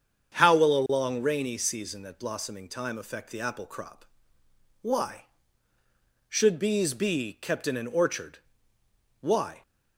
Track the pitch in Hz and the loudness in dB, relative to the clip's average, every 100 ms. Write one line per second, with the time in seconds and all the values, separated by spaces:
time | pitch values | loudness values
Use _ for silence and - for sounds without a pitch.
0 | _ _ _ - 170 160 156 139 135 135 | _ _ _ 4 6 8 6 6 2 2
1 | 127 127 131 147 131 113 - 113 101 101 | 0 0 0 0 -4 -2 -4 -4 -8 -10
2 | 95 92 120 107 - 101 92 127 123 113 | -14 -10 -8 -6 -8 -10 -12 -8 -6 -6
3 | - 113 - 110 120 117 95 - 90 - | -8 -10 -10 -6 -6 -6 -12 -10 -12 -16
4 | - _ _ _ _ _ _ _ 220 254 | -20 _ _ _ _ _ _ _ -2 -2
5 | 110 - - _ _ _ _ _ _ _ | -2 -8 -20 _ _ _ _ _ _ _
6 | _ _ _ - 214 165 208 208 170 120 | _ _ _ 4 4 4 0 2 0 0
7 | 208 156 113 - - 165 147 127 117 143 | 0 0 -4 -8 -4 -2 -2 -4 -2 0
8 | 170 - 80 - _ _ _ _ _ _ | 0 0 -10 -18 _ _ _ _ _ _
9 | _ _ 147 214 104 80 _ _ _ | _ _ 0 0 0 -10 _ _ _